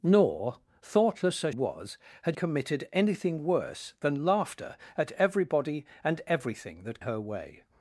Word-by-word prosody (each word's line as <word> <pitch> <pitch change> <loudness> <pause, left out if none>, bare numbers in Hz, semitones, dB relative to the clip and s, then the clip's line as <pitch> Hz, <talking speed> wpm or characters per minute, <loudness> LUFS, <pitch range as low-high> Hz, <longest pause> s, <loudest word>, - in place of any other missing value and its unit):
Nor, 205 - +5 0.2
thoughtless 210 -5 +3
as 160 - +1
was, 130 -1 -4 0.2
had 165 -1 -1
committed 150 -4 -2
anything 185 -5 +2
worse 180 +1 -1
than 145 0 0
laughter 195 +4 +1 0.2
at - - 0
everybody 155 -7 +2 0.2
and 160 +1 0
everything 120 - -3
that 115 -1 -10
her 115 -3 -4
way. 105 -1 -9
160 Hz, 130 wpm, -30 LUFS, 140-185 Hz, 0.2 s, Nor